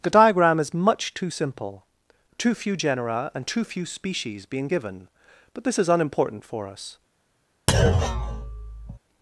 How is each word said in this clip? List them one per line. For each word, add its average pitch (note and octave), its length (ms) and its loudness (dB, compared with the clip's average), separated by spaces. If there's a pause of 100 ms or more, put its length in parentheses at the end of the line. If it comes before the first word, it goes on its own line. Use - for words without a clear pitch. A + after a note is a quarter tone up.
The F3+ 60 0
diagram F3+ 500 8
is D3 140 -2
much F#3 400 0
too F3+ 160 -6
simple, A2+ 560 -6 (540)
too A#3 180 0
few G3+ 220 -4
genera B2 600 -2
and C3 120 -6
too A3+ 180 -2
few F3+ 220 -6
species G#2+ 580 -8
being C3+ 240 -6
given, G#2 400 -6 (460)
but A#3+ 100 -12
this B3+ 160 0
is F3 100 2
unimportant D#3 540 2
for G#2 240 -8
us. - 300 -14 (2250)